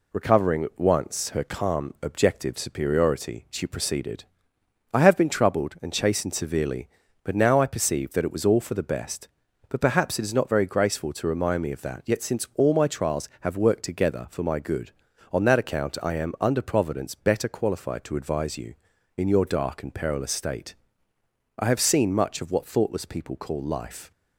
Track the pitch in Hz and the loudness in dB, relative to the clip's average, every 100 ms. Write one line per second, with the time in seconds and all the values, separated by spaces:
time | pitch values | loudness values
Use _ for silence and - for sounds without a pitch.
0 | _ 98 - 110 92 80 78 - 92 82 | _ -6 6 6 6 0 -2 2 4 4
1 | - - - - - - 101 78 69 - | 0 -8 -4 -4 -4 -2 -2 -2 -4 -8
2 | 76 - 98 - 65 - - - 71 76 | -10 2 2 2 -6 -6 -10 -4 0 4
3 | 82 69 - 57 _ - 87 82 - 73 | 2 0 -6 -12 _ -8 -6 -6 -4 -4
4 | 62 55 - _ _ _ _ _ _ 120 | -6 -12 -16 _ _ _ _ _ _ 6
5 | 175 185 165 - 101 82 73 - 87 - | 6 6 0 4 2 2 -4 -6 -6 0
6 | 104 101 95 - 82 80 73 64 62 _ | 2 2 -4 -6 -2 0 0 -4 -10 _
7 | _ _ - 98 113 135 135 - - 71 | _ _ -4 2 4 4 2 -2 -2 -2
8 | 65 - 82 82 101 117 - 101 80 71 | -2 -2 -2 0 4 4 2 -6 -2 -4
9 | 57 - - _ _ _ _ 127 135 151 | -4 -12 -14 _ _ _ _ 0 2 2
10 | 160 - 104 117 - 107 95 101 101 - | 0 -4 0 0 2 2 2 2 0 0
11 | 76 - 85 80 87 87 78 69 69 64 | -6 -4 -2 0 0 0 -2 -6 -8 -8
12 | - 117 - 120 - - 143 156 151 - | -4 -2 -2 -4 -4 2 4 4 2 0
13 | 85 73 - _ 90 95 110 - - 85 | -2 -2 -6 _ -6 2 2 2 -4 0
14 | 87 62 62 - 85 78 73 71 55 _ | 0 0 -12 -6 -2 -2 -2 -4 -6 _
15 | _ _ - 90 107 127 - 78 71 - | _ _ -4 0 4 2 2 -4 -4 -4
16 | 85 82 80 - 113 135 - 110 82 67 | -4 -2 -4 0 0 0 0 0 0 -4
17 | 67 - 104 107 120 - 110 92 - 62 | -8 -2 0 0 -2 -2 -2 -2 -6 -8
18 | - 73 67 76 76 - 57 58 _ _ | -6 -6 -2 -2 -2 -6 -12 -16 _ _
19 | _ - 95 98 90 87 67 - 69 - | _ -4 4 4 4 0 -2 -6 -10 -6
20 | 80 71 67 - 80 64 - - _ _ | -4 -2 -4 -6 -6 -8 -10 -20 _ _
21 | _ _ _ _ _ - 110 123 - 165 | _ _ _ _ _ -4 0 2 2 2
22 | 104 101 98 - 82 90 - - 110 - | 4 2 0 -2 -4 -4 0 0 0 -2
23 | - 87 - 65 - 76 71 73 57 - | -8 -10 -8 -12 -6 -6 -4 -6 -6 -16
24 | - _ _ | -20 _ _